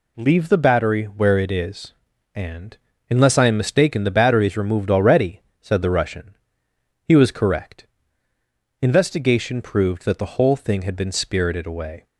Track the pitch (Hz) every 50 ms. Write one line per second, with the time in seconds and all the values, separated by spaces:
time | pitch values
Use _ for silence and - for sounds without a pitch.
0 | _ _ _ - 117 135 165 180 160 - 208 175 143 135 123 120 113 110 107 107
1 | 107 104 101 104 104 101 98 98 95 92 98 90 87 95 98 - - - _ _
2 | _ _ _ _ _ _ _ 104 92 82 82 87 90 107 - _ _ _ _ _
3 | _ _ 120 123 135 135 - 139 127 120 110 107 101 - _ 143 151 151 - 107
4 | 101 98 92 107 117 131 123 110 104 98 - 110 101 101 110 107 98 98 98 95
5 | 95 120 156 170 107 87 92 _ _ _ _ _ _ - 107 92 92 90 90 87
6 | 76 - - 85 - - _ _ _ _ _ _ _ _ _ _ _ _ _ _
7 | _ - 165 147 131 117 - - 113 98 87 73 - _ - - _ _ _ _
8 | _ _ _ _ _ _ _ _ _ _ _ _ _ _ _ _ - 127 127 180
9 | 185 - - 175 123 131 120 117 - - 127 123 110 - - 104 95 92 90 90
10 | - 104 95 - 101 - - - 127 131 139 135 _ - 101 95 90 98 95 92
11 | 98 95 - - - _ - 92 90 87 85 87 82 85 82 82 80 78 78 80
12 | _ _ _